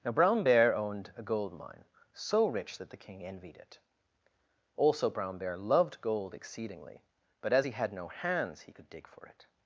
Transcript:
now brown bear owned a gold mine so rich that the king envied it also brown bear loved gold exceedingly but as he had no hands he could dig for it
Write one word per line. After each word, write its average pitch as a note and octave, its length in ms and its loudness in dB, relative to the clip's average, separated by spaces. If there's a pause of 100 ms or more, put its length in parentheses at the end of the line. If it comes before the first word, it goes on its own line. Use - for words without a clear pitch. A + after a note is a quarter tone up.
now B2 80 -2
brown F#3 320 4
bear A#2+ 340 8
owned G#2 420 -4
a A#2 60 -10
gold G#2 340 -2
mine G1+ 260 -16 (300)
so A3 340 2
rich A2 300 -4
that F#2 120 -10
the - 80 -14
king F#2+ 260 -14
envied F2+ 340 -12
it - 220 -20 (960)
also C#3 320 4
brown F#2+ 280 -4
bear F2+ 200 -4
loved C3+ 440 2
gold G#2+ 320 -2
exceedingly - 680 -12 (400)
but A2 120 0
as C3+ 140 4
he C3+ 60 -2
had G#2+ 220 -2
no F2+ 160 -8
hands D3+ 540 -4
he - 100 -20
could - 160 -20
dig D#2+ 180 -16
for - 200 -20
it - 200 -20 (180)